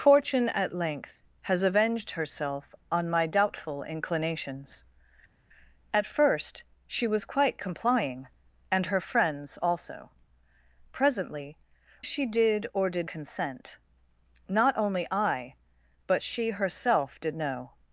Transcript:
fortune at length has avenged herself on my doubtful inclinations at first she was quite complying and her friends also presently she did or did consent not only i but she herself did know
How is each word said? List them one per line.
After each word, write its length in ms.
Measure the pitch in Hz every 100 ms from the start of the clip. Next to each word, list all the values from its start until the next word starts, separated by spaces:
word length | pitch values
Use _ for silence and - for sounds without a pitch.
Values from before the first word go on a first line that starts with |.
fortune 460 | 285 285 - 262 240
at 240 | - 190
length 480 | 180 165 147 - - _ _
has 180 | - 180
avenged 480 | 190 196 226 233 -
herself 640 | - 156 - 143 139 - - _
on 160 | 170 170
my 200 | 165 160
doubtful 560 | 196 208 - - 143
inclinations 1000 | - 160 - 160 160 160 - 135 139 - - _ _ _ - _ _ - - _ _
at 140 | 208 202
first 560 | - 294 156 - - - _ _
she 180 | - 233
was 200 | 214 220
quite 340 | 269 277 -
complying 680 | 190 170 233 247 143 127 135 _ _ _ _
and 160 | 190 180
her 120 | 190
friends 600 | - 240 175 143 143 -
also 500 | 175 175 - - - _ _ _ _ _ _ _ -
presently 640 | - 277 233 180 147 143 156 _ _ _ _
she 220 | - -
did 420 | 254 226 226 214 202
or 160 | 202 190
did 180 | 175 165
consent 720 | 160 147 - 151 127 - - _ _ _ _ _ _ -
not 300 | 202 254 262
only 300 | 208 185 -
i 440 | 196 208 131 127 _ _ _ _ _ -
but 140 | 180
she 300 | - - 226
herself 680 | 196 190 - 247 185 139 -
did 160 | 160
know 380 | 156 147 127 127 _ _